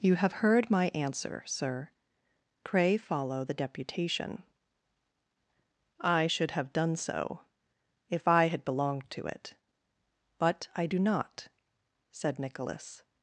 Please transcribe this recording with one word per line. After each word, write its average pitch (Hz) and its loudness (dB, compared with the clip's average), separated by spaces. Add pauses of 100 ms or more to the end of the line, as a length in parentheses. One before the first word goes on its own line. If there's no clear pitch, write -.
You 185 6
have 185 0
heard 233 4
my 185 4
answer, - -4
sir. 131 -6 (720)
Pray 185 4
follow 135 -4
the 135 -4
deputation.' - -4 (1600)
'I 165 2
should 165 0
have 139 -4
done 165 2
so, - -4 (680)
if 170 -4
I 170 6
had 160 -4
belonged 139 -2
to - -8
it, - -12 (800)
but 170 0
I 170 0
do 180 0
not,' 190 -2 (600)
said 143 -4
Nicholas. - -10 (200)